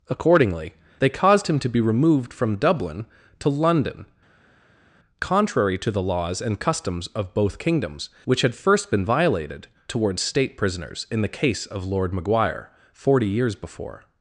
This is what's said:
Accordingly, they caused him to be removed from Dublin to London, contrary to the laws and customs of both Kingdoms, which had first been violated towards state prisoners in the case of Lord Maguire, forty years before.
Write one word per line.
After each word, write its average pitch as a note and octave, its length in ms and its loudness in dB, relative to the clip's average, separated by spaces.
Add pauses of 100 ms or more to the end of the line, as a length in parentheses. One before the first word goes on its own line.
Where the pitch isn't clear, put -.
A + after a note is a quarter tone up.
Accordingly, A2 640 2 (260)
they C3+ 100 2
caused G3+ 380 2
him D3+ 120 2
to C3+ 100 -2
be A#2 120 2
removed B2 520 2
from G#2+ 240 -2
Dublin G#2+ 480 -2 (340)
to - 100 0
London, D3 560 0 (1120)
contrary C3 580 0
to A2+ 140 -2
the G2+ 120 -2
laws F2 380 -2
and A2 180 -4
customs F2+ 480 -4
of G#2 260 -8
both G#2 260 0
Kingdoms, G#2 500 -2 (160)
which B2+ 160 2
had B2 140 0
first G3+ 340 0
been G2 160 0
violated F#2 640 0 (200)
towards G#2 340 -2
state - 360 -2
prisoners F2 540 -4
in A2 100 0
the G2+ 80 0
case - 360 -2
of F#2+ 220 -8
Lord F#2+ 260 0
Maguire, F#2 580 -2 (220)
forty C3 340 2
years G#2+ 280 0
before. - 520 -14 (140)